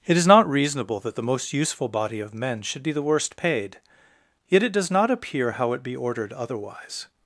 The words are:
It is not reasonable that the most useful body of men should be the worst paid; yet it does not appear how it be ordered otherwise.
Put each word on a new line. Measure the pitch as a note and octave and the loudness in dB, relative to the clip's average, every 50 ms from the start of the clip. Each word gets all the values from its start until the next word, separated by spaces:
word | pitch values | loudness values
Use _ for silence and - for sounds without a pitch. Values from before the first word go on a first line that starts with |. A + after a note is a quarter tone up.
| _ | _
It | - E3+ | 4 2
is | F3 E3+ | 4 8
not | F3+ G3+ A3 G3+ E3 | 8 8 8 8 4
reasonable | C#3 C#3+ C#3+ C#3+ C#3+ C#3 A2+ G2 A2+ G2 | 2 2 2 0 -2 -4 -4 -2 -4 -4
that | G2 A2+ - | -4 -6 -6
the | - A#2 | -4 -2
most | A#2+ C3 B2 - - - | 0 -2 -2 -2 -4 -2
useful | C#3 D#3 - - - C#3 | -2 -2 -2 -2 -4 -6
body | A#2 G#2+ G#2+ G#2+ G#2 A2+ G#2+ | -2 -2 -2 -2 -2 -4 -6
of | G#2 G#2+ A2 | -8 -8 -8
men | A2 B2 C3 A#2+ G#2+ | -6 -4 -4 -4 -4
should | G#2 - - C#3 C3 | -6 -8 -10 -6 -6
be | D#3+ | -4
the | D3 D3+ C#3+ | -4 -2 0
worst | D3 D#3 D3+ - - - | 0 0 0 0 -4 -6
paid; | - - E3+ D3+ A2+ G2+ G2 - - _ _ _ _ _ _ _ _ _ _ _ _ _ _ | -2 -2 0 0 0 -4 -6 -12 -20 _ _ _ _ _ _ _ _ _ _ _ _ _ _
yet | F3+ G3 A3+ | 4 4 4
it | A#3+ F#3+ | 2 0
does | G3+ F#3 E3+ | -2 -2 2
not | F#3 F#3+ G#3+ A#3 | 2 2 4 2
appear | C4 A#3 - - - C#3 B2 A#2+ | 0 -2 -4 -6 -2 0 0 0
how | A2+ B2 B2+ A#2 B2 | 0 0 0 0 0
it | B2+ C3 | -2 -4
be | B2+ B2+ | -8 -6
ordered | C3 B2+ A#2+ A#2 A#2 G#2+ G2+ A#2 | -4 -4 -4 -2 -4 -6 -6 -6
otherwise. | B2+ A#2+ - C3 G#2+ G2+ G2+ F#2 - - - - - - _ _ _ _ | -8 -8 -6 -6 -8 -8 -10 -14 -16 -16 -12 -12 -12 -12 _ _ _ _